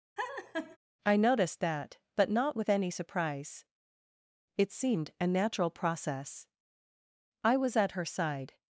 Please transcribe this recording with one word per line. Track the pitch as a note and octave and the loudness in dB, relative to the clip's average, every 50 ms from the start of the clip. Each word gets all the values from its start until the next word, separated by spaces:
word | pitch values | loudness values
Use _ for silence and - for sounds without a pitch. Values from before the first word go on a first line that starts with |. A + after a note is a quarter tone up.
| _ _ _ - B4 B4+ C#5 C5 - - - E4 D#4+ - - _ _ _ _ _ _ | _ _ _ -8 -8 -6 -8 -10 -12 -6 -6 -6 -6 -6 -16 _ _ _ _ _ _
I | G#3 G#3 | 2 4
noticed | G#3 G#3 A#3 C4 A#3 F#3 E3 - _ | 4 4 4 4 4 2 0 -2 _
that, | - E3 D#3+ D3 C3+ - - _ _ _ _ | -4 -2 -2 -4 -6 -10 -14 _ _ _ _
but | - G3 - | 0 2 2
not | G#3 A3+ C4 D4+ - | 2 0 0 0 -2
with | A3 G#3+ - | -2 0 2
any | G3+ G3+ G3 F3+ | 2 2 2 -2
surprise; | - - E3+ - - F#3 E3 D#3 C#3+ C#3 C#3+ - - - _ _ _ _ _ _ _ _ _ _ _ _ _ _ _ _ _ _ _ | -4 -6 -10 -6 -4 -2 -2 -2 -4 -6 -8 -12 -16 -18 _ _ _ _ _ _ _ _ _ _ _ _ _ _ _ _ _ _ _
it | - G3 G3 | 0 0 0
seemed | - - - C4 A#3 E3 D#3 - _ _ | 0 -2 0 2 2 2 0 -4 _ _
a | F3+ F3+ | 0 2
natural | F3+ F#3 G3+ A3+ - - F3+ E3 | 2 2 2 0 0 0 0 0
process. | - - - E3 E3 - - D#3 C#3 C3+ C#3 - - - - _ _ _ _ _ _ _ _ _ _ _ _ _ _ _ _ _ _ _ - | -2 -2 -2 -2 -2 -2 -4 -4 -4 -4 -6 -10 -14 -16 -18 _ _ _ _ _ _ _ _ _ _ _ _ _ _ _ _ _ _ _ 2
I | A3 B3+ | 2 4
was | C4+ C4 B3+ G#3 | 4 2 2 2
at | A#3+ G3+ F#3+ | 2 2 2
her | - F#3+ E3 | 0 -4 -6
side. | - - - E3+ D#3 C#3+ C#3 C3+ C3+ _ _ _ _ | -4 -2 -2 -2 -2 -2 -4 -8 -10 _ _ _ _